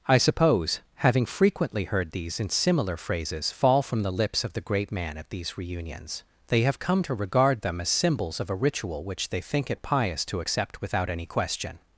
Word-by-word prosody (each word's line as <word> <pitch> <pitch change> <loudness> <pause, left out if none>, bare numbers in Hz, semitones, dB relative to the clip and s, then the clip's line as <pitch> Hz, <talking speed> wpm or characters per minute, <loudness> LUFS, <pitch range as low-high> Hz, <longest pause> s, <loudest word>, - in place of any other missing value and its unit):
I 130 - +8
suppose, 155 - +4 0.2
having 125 -2 +4
frequently 170 - +2
heard 95 -6 -2
these 85 0 -5
and 105 -4 -3
similar 145 - +2
phrases 80 -3 -3
fall 135 +1 +5
from 120 -5 -2
the 95 -2 -1
lips 105 +3 +1
of - - -6
the - - -4
great 100 0 -2
man 85 -7 -4
at 80 - -13
these 85 -4 -7
reunions, 85 -3 -8 0.2
they 115 - +4
have 135 +3 +2
come 185 +1 +1
to 145 - -3
regard 130 +3 +3
them 85 -3 -3
as 85 - -2
symbols 140 - +2
of - - -5
a 95 - -1
ritual 145 +9 -2
which 95 -1 -4
they 90 - -3
think 145 +6 -2
it - - -4
pious - - 0
to - - -4
accept - - -2
without 90 0 -2
any 85 -1 -5
question. - - -3
100 Hz, 205 wpm, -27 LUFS, 85-135 Hz, 0.2 s, I